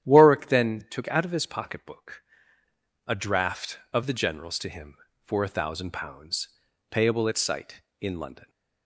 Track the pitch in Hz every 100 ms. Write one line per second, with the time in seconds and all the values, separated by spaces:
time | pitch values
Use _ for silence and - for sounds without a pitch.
0 | - 143 156 139 - 127 117 110 107 -
1 | - 147 175 170 - - - - - 76
2 | - - _ _ _ _ _ _ _ _
3 | - 110 98 95 92 - - - _ 120
4 | 127 - 92 78 82 - 95 85 73 71
5 | _ _ - 104 98 - 78 82 90 -
6 | 76 67 78 - - _ _ _ _ 110
7 | 113 117 110 - - 71 - - _ _
8 | 101 87 71 67 - _ _ _